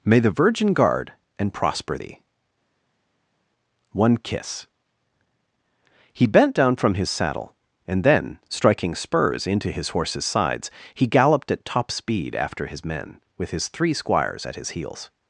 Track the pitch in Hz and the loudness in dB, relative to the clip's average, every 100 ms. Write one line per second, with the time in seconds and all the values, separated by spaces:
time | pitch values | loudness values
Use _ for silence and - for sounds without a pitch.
0 | 104 120 113 87 180 226 214 175 104 62 | 6 4 4 2 0 2 0 4 2 2
1 | - _ _ - 101 - 80 - - 69 | -6 _ _ -6 -6 -2 -4 -2 -8 -8
2 | - - _ _ _ _ _ _ _ _ | -8 -16 _ _ _ _ _ _ _ _
3 | _ _ _ _ _ _ _ _ _ 92 | _ _ _ _ _ _ _ _ _ 2
4 | 113 117 - - - - - _ _ _ | 4 4 0 -8 -8 -14 -16 _ _ _
5 | _ _ _ _ _ _ _ _ _ _ | _ _ _ _ _ _ _ _ _ _
6 | _ - 120 175 285 - 131 127 117 95 | _ 2 6 6 6 4 2 4 2 0
7 | 90 - 85 60 57 _ _ _ - 95 | -2 -2 -2 -4 -10 _ _ _ -4 2
8 | 123 135 - - _ - 113 104 90 80 | 4 4 0 -12 _ 2 2 2 -2 -6
9 | - 165 117 64 90 101 92 80 76 87 | -4 0 0 -2 -2 -2 -2 -6 -4 -4
10 | 80 71 - 117 80 60 - - - - | -4 -4 -2 0 0 -2 -8 -18 -20 -4
11 | 123 135 139 147 - 95 - 127 - - | 2 4 4 2 0 -6 -2 -4 -4 -8
12 | - 107 64 55 71 - 71 73 80 78 | -4 -4 -2 -4 -6 -6 -8 -8 -8 -8
13 | 50 - _ - 90 85 - - 170 147 | -10 -18 _ -10 -6 -6 -6 -4 -4 -4
14 | - 90 55 - 64 - - - 67 - | 0 0 0 -6 -12 -10 -10 -8 -10 -12
15 | - _ | -18 _